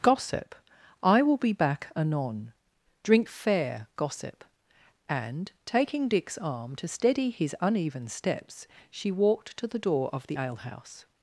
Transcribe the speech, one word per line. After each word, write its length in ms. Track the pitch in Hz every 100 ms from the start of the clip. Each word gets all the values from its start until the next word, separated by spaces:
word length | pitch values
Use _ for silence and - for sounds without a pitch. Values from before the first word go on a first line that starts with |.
Gossip, 540 | 240 262 - - - - _ _ - _
I 180 | 185 220
will 160 | 294 285
be 160 | 233
back 380 | 202 151 143 -
anon. 580 | - 156 151 131 110 113 _ _ _ _ _
Drink 260 | - 226 233
fair, 640 | - - 196 131 113 110 -
gossip;" 480 | 147 - - _ - _ _ _ _ _ -
and, 420 | 143 113 143 196 _ -
taking 420 | 240 277 294 269
Dick's 300 | 202 - -
arm 380 | 165 123 120 139
to 100 | 170
steady 440 | - 233 269 254
his 260 | - 151 -
uneven 480 | 185 220 160 135 117
steps, 600 | - 190 147 - - - - _
she 180 | - 202
walked 460 | 185 202 214 - -
to 100 | 233
the 140 | 233
door 280 | 208 147 131
of 140 | 135 -
the 100 |
alehouse. 720 | 147 131 110 127 123 - - _ _